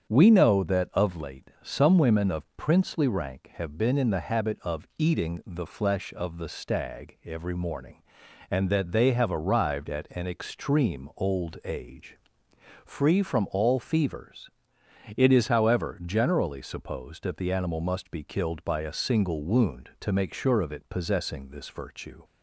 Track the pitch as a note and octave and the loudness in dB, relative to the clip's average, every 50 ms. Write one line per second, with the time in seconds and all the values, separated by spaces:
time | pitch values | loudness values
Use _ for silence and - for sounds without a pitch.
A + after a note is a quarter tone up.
0 | _ _ A2 C3 F3 A3+ A3 G3 D#3 A#2+ G2+ G2 F#2 D#2+ F#2+ F2+ F#2 - - F#2+ | _ _ 6 8 8 10 10 8 8 6 6 4 2 2 2 0 0 0 2 2
1 | G#2+ G2 F2 E2+ D2 C#2 C2+ C2+ _ - _ _ - - - - C#3 D#3+ F#3+ F3+ | 2 2 0 -6 -8 -10 -10 -14 _ -20 _ _ -14 -12 0 2 4 6 6 6
2 | D3+ B2 G#2+ G#2 G2+ F#2+ E2 D#2 - _ _ - - - E3 F#3+ F#3 - - - | 6 6 4 4 2 0 -2 -2 -6 _ _ -6 0 2 2 2 2 0 -2 0
3 | D3 B2+ G2+ F2+ D2+ C2+ C2 - - - - - E2+ D2+ D2+ D#2+ G#2+ A#2+ C3+ C#3+ | 0 0 0 -2 -4 -4 -10 -14 -20 -20 -8 -8 -8 -8 -2 0 0 2 2 2
4 | C3+ A#2 G2 F2 E2 - B2 A2+ G#2 A2 G#2+ _ - F2 E2 D#2+ - _ _ - | 2 2 0 0 -2 -2 -2 -2 0 -2 -4 _ -4 -4 -4 -4 -6 _ _ -2
5 | D3+ E3 D#3+ A2 E2+ D#2+ E2+ E2+ - - F2 F2 E2+ - - - G#2 G2 G2+ F#2 | 0 2 2 2 0 -2 -4 -6 -8 -10 -8 -8 -8 -8 -4 -2 0 0 0 -2
6 | - - - - F2 F2+ E2 E2+ E2+ D#2 - - - - A2+ F2+ C#2 B1+ A#1+ A#1+ | -4 -10 -8 -6 -6 -6 -4 -8 -8 -8 -10 -14 -6 -4 -4 -4 -2 -6 -8 -12
7 | C#2+ D2+ _ _ _ E2+ E2 D#2+ E2 F2+ F2 F2 F2 E2+ D#2 C#2 B1+ B1+ - _ | -14 -18 _ _ _ -10 -10 -6 -4 -4 -4 -2 -2 -4 -4 -6 -10 -14 -20 _
8 | _ _ _ - - - - - - _ - F#2+ F#2+ F2+ G2+ G2 F#2 E2+ G2 A2 | _ _ _ -20 -20 -20 -20 -20 -8 _ 0 0 2 2 2 0 0 0 0 2
9 | A#2+ C3 B2 A#2+ A#2+ F#2 F2 D#2 D#2 F#2 A2+ A#2 F#2+ D2+ C#2 D2 D2 - D2 D2+ | 2 4 4 2 0 0 0 -2 0 0 2 2 2 0 -2 -4 -4 -6 -6 -6
10 | D2+ - - F2+ F2 F#2 F2 - - - - - - - C#3+ D3+ C#3 F#2+ D2+ C2 | -8 -8 -8 -6 -6 -6 -6 -8 -12 -14 -14 -8 -2 0 2 2 2 0 -2 -6
11 | C2+ C#2+ - - F#2 G2 F#2+ F#2 F2 E2 D#2 - - F#2 E2 D2 - - - D#2 | -12 -16 -8 -4 -2 0 0 0 -2 -4 -8 -10 -8 -8 -8 -8 -8 -12 -16 -18
12 | - - - _ _ _ _ _ _ _ _ _ _ - - - _ - - - | -20 -20 -20 _ _ _ _ _ _ _ _ _ _ -20 -20 -20 _ -20 -4 0
13 | C#3 D3+ F3 G3 G3 - - A#2+ G2 - - F#2+ G#2+ A#2+ C3 B2 - - - E3 | 2 2 4 2 0 0 0 0 0 0 0 0 2 2 0 0 -2 -2 0 0
14 | D3+ - - B1+ B1+ - - - - - _ _ _ _ _ _ _ _ _ - | 0 0 -4 -8 -16 -16 -20 -20 -20 -20 _ _ _ _ _ _ _ _ _ -20
15 | - - G#2 - B2+ C3 C3 B2 A2+ - B2 A#2 A2 A2 A#2+ A2 E2 C2+ C#2 F2+ | -18 -12 2 4 6 6 6 6 6 4 2 4 4 4 4 2 0 -4 -6 -8
16 | F2+ E2+ F#2 A2 A#2 D#3 F#3 D#3 G2 D#2 C#2 C2+ C2 - - D2 - - D2 C2 | -8 -2 0 0 2 2 2 0 0 -2 -4 -8 -10 -10 -10 -10 -8 -6 -8 -8
17 | B1+ C#2 E2 - - F#2+ E2 - F2+ F2+ F#2 F#2+ F#2 F2 E2 D#2+ E2 F2+ F#2 F#2+ | -8 -12 -14 -6 -6 -6 -4 -2 -2 -2 0 0 -2 -2 -2 -2 -2 -2 -4 -4
18 | - _ - D#2+ D2+ - - G2+ F2+ E2 E2 D#2 _ - D#2+ D#2 D#2 D2+ - - | -6 _ -10 -10 -8 -6 -4 -2 -2 -2 -4 -4 _ -4 -4 -4 -4 -6 -6 -8
19 | - - A#2+ A2 G2 F2 E2 D2+ D2 E2 A2 B2+ A#2 E2+ B1+ B1+ - - - _ | -2 0 2 2 2 0 -2 -4 -2 0 2 2 2 2 -2 -8 -18 -20 -20 _
20 | - G#2+ F#2+ G2+ G2 F2 - - - C3+ B2 A2 E2+ D2 D2+ C#2+ _ _ - F#2 | -4 -2 0 0 -2 -4 -6 -4 0 0 2 2 0 -2 -6 -10 _ _ -8 -6
21 | E2+ F#2 G#2 F2+ - - D#2+ C#2 C2+ C2 C2 D2 - - - - C#2 C#2 _ - | -2 -2 -2 -2 -2 -4 -8 -10 -10 -12 -14 -14 -14 -12 -12 -12 -12 -12 _ -14
22 | - C#2+ C2 D2+ - _ _ _ | -14 -14 -16 -18 -20 _ _ _